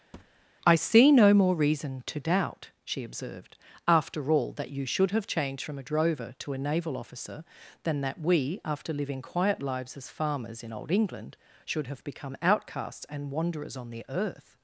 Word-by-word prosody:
"I 170 - +10
see 225 - +8
no 215 -8 +9
more 190 -3 +6
reason 145 -4 0
to 150 - -5
doubt," 175 +5 -1 0.2
she - - -4
observed, - - -10 0.3
"after 155 -3 +3
all, 155 - +2
that 145 - -6
you 140 -1 -5
should 190 +8 +2
have 220 -1 0
changed 135 -4 -2
from 150 -3 -7
a 135 - -10
drover 155 -5 -1
to 140 - -6
a 135 - -5
naval 150 +1 -2
officer, 150 +5 -10 0.4
than 155 -4 0
that 135 +3 -3
we, 165 0 +1
after 155 +1 -4
living 140 -2 -4
quiet 180 +2 0
lives 130 -1 -5
as 135 - -10
farmers 125 -7 -4
in 115 - -10
old 110 - -9
England, 195 - -1 0.3
should 150 -5 -3
have 140 -3 -9
become 140 -1 -9
outcasts 195 +5 0
and 145 -1 -7
wanderers 160 -2 -3
on 125 -2 -9
the 115 0 -10
earth." - - -4
150 Hz, 180 wpm, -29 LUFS, 135-170 Hz, 0.4 s, I